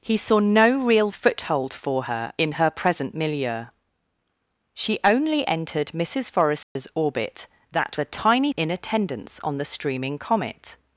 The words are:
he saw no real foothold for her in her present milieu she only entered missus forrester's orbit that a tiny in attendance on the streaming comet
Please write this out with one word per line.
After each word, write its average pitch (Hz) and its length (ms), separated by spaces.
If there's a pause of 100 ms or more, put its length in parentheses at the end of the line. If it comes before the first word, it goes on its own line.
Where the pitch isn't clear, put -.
he 220 140
saw 214 220
no 220 440
real 214 280
foothold - 640
for 131 300
her 117 300
in 156 180
her 160 180
present 165 440
milieu 139 520 (1080)
she - 300
only 285 420
entered 160 480
missus 170 360
forrester's 147 640
orbit 143 540 (240)
that - 280
a 151 60
tiny 262 520
in 160 160
attendance 185 720
on 147 140
the 143 80
streaming 135 520
comet - 600 (200)